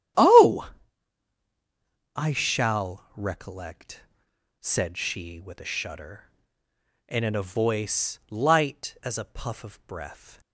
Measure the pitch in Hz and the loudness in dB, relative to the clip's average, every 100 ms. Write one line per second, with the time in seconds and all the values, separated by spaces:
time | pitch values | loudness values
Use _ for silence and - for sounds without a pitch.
0 | _ - 285 466 127 - - - _ _ | _ 4 10 10 10 4 -10 -20 _ _
1 | _ _ _ _ _ _ _ _ _ _ | _ _ _ _ _ _ _ _ _ _
2 | _ - 156 139 - - 117 107 95 92 | _ -6 -4 -2 -2 0 0 0 -4 -10
3 | _ 113 101 82 - 92 85 - - - | _ -8 -6 -6 -12 -12 -14 -16 -20 -20
4 | - _ _ _ _ _ - - 87 87 | -20 _ _ _ _ _ -6 -4 -4 -6
5 | - 98 85 85 92 87 - - - 78 | -8 -8 -12 -14 -16 -14 -10 -8 -8 -12
6 | 76 101 - _ _ _ _ _ _ _ | -16 -18 -20 _ _ _ _ _ _ _
7 | _ 120 113 104 95 110 113 107 104 - | _ -2 0 -2 -4 0 0 0 -4 -4
8 | - - _ 107 143 160 143 - - - | -6 -10 _ -2 2 2 2 -8 -18 -10
9 | 127 117 110 - 123 110 107 - - 87 | -10 -8 -10 -10 -10 -10 -14 -18 -14 -12
10 | 73 - - - _ | -12 -14 -20 -20 _